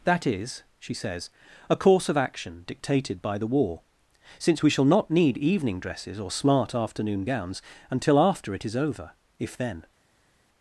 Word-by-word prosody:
That 175 Hz, -2 st, +2 dB
is, 120 Hz, -3 st, -4 dB, 0.2 s
she -, -, -8 dB
says, 85 Hz, 0 st, -7 dB, 0.4 s
a -, -, +5 dB
course 190 Hz, -2 st, +5 dB
of 170 Hz, -, +1 dB
action 90 Hz, -10 st, -4 dB
dictated 135 Hz, -, -3 dB
by 100 Hz, 0 st, -4 dB
the 110 Hz, +1 st, -4 dB
war, 125 Hz, -, 0 dB, 0.6 s
since 165 Hz, -3 st, +1 dB
we 150 Hz, -, +8 dB
shall 140 Hz, -1 st, +3 dB
not 175 Hz, +4 st, +4 dB
need 160 Hz, -6 st, +4 dB
evening 145 Hz, -, 0 dB
dresses 90 Hz, +1 st, -9 dB
or 95 Hz, -4 st, -8 dB
smart 140 Hz, -5 st, +2 dB
afternoon 105 Hz, -4 st, -3 dB
gowns 105 Hz, -8 st, -5 dB, 0.3 s
until 140 Hz, +3 st, +3 dB
after 150 Hz, -, +3 dB
it 95 Hz, -, -9 dB
is 115 Hz, +1 st, -6 dB
over, 140 Hz, -2 st, -3 dB, 0.3 s
if -, -, -8 dB
then. 115 Hz, -11 st, -6 dB
130 Hz, 170 wpm, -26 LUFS, 100-150 Hz, 0.6 s, we